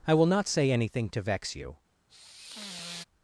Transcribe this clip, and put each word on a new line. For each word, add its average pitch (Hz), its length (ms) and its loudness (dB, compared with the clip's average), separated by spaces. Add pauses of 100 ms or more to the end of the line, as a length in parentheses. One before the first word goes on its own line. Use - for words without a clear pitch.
"I 160 80 6
will 160 100 8
not 196 220 2
say 139 240 2
anything 117 380 0
to 113 120 -4
vex 95 340 -4
you. 65 220 -12 (1500)